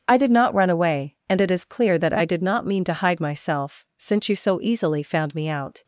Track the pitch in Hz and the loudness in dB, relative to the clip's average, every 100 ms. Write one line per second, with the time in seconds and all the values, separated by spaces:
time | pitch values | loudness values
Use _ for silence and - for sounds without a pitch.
0 | - 247 269 233 247 196 185 170 170 143 | 4 4 6 4 4 2 2 2 2 0
1 | 143 _ - 190 190 180 - - 226 170 | -6 _ -4 0 2 0 -4 -2 0 2
2 | 160 208 226 170 185 202 - 196 180 160 | 2 0 0 -2 -2 -2 -2 -2 -2 -2
3 | 185 175 151 147 - 147 139 - _ _ | -2 0 -4 -4 -4 -4 -4 -12 _ _
4 | - 208 - 196 208 185 220 233 170 151 | -2 -2 0 -2 0 0 -2 0 0 -2
5 | 143 165 156 156 156 147 135 - | -2 -4 -4 -4 -4 -6 -8 -14